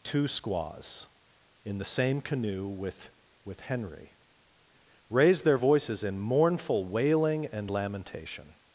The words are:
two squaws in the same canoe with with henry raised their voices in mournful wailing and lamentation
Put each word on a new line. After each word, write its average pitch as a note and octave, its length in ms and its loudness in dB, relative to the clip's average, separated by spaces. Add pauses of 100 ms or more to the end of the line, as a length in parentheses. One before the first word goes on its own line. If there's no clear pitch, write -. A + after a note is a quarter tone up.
two C#3+ 240 0
squaws - 800 -6 (580)
in G2+ 140 -6
the G2 60 -6
same C3+ 360 0
canoe G#2 460 -2
with F#2+ 440 -8 (340)
with G2 160 -12
henry A2+ 520 -8 (960)
raised D3+ 360 6
their D3 120 6
voices B2+ 480 2
in G2 160 -2
mournful B2+ 640 2
wailing D#3 600 2
and G#2 260 -6
lamentation G2 840 -6 (180)